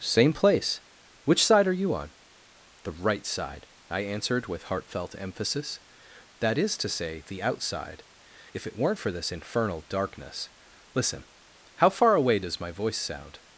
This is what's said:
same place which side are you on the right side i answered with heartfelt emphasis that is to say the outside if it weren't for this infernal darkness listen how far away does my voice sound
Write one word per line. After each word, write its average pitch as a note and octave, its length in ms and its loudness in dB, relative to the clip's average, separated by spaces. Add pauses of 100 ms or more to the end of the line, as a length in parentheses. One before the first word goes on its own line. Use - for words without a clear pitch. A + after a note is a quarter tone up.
same C#3 300 6
place - 480 2 (440)
which - 200 4
side G3+ 220 6
are F#3 60 2
you F#3 200 0
on D#2 160 -4 (760)
the F#2+ 80 -6
right G2+ 320 0
side D2 440 -6 (200)
i F2+ 120 -4
answered A2+ 480 -2
with F2 160 -6
heartfelt F#2 520 -6
emphasis G2 640 -6 (600)
that A2+ 180 0
is G3 200 0
to G#2 120 -4
say D#2+ 380 -6
the F#2+ 160 -8
outside D#2+ 600 -4 (480)
if - 140 -8
it G#2+ 100 -8
weren't D#3 240 0
for - 140 -2
this F2 220 -4
infernal F2+ 560 -2
darkness - 600 -6 (440)
listen - 300 -2 (520)
how F3+ 140 6
far A3+ 240 6
away B2+ 240 4
does F2+ 220 -4
my F2 100 -6
voice G2+ 280 -2
sound C#2+ 420 -10 (160)